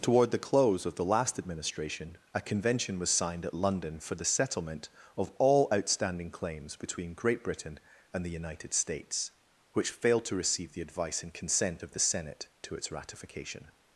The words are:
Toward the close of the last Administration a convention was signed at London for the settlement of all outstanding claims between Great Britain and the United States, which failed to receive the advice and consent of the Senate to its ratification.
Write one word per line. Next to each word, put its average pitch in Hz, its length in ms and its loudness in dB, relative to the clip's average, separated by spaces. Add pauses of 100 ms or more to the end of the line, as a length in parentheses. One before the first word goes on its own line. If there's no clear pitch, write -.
Toward 120 300 6
the 113 80 0
close 117 480 4
of 85 80 -4
the - 100 0
last 110 320 2
Administration 80 800 -6 (160)
a 101 80 0
convention 107 560 0
was 87 140 0
signed 85 340 0
at - 80 -2
London 85 460 0
for - 160 -4
the 85 100 -6
settlement 80 640 0 (260)
of 95 220 0
all 139 360 6
outstanding 92 580 0
claims 78 460 -6
between 85 380 -6
Great 117 280 0
Britain 80 380 -6 (320)
and 90 120 -2
the 85 120 -4
United 80 360 -8
States, - 580 -2 (420)
which - 180 2
failed 117 360 4
to 101 100 -2
receive 87 340 -2
the 90 100 -8
advice 80 400 -4
and 85 120 -12
consent 87 500 0
of 85 120 -12
the - 60 -8
Senate - 500 -2 (120)
to - 140 -8
its - 160 -8
ratification. - 800 -12 (240)